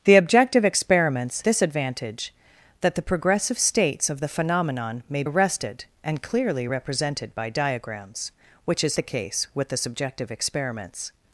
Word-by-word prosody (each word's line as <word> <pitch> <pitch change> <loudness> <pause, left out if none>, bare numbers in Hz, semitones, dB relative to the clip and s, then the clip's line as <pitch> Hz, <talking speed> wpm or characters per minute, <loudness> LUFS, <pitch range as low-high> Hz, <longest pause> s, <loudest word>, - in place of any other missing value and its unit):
The 200 - +11
objective 240 +6 +7
experiments 160 -10 +3
this 220 -1 +3
advantage 130 - -3 0.5
that 180 -1 +2
the 175 - -2
progressive 190 +8 +1
states 185 - +3
of 145 -2 -6
the 150 - -3
phenomenon 140 -9 -2
may 140 0 -3
arrested 180 +5 0 0.2
and 155 -3 -4
clearly 190 - -2
represented 135 -1 -3
by 115 0 -5
diagrams, 115 -6 -4 0.3
which - - 0
is - - 0
the - - +1
case - - -3
with 140 -1 -3
the 130 - -5
subjective 125 +1 -4
experiments. 115 - -5
145 Hz, 145 wpm, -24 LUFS, 125-180 Hz, 0.5 s, The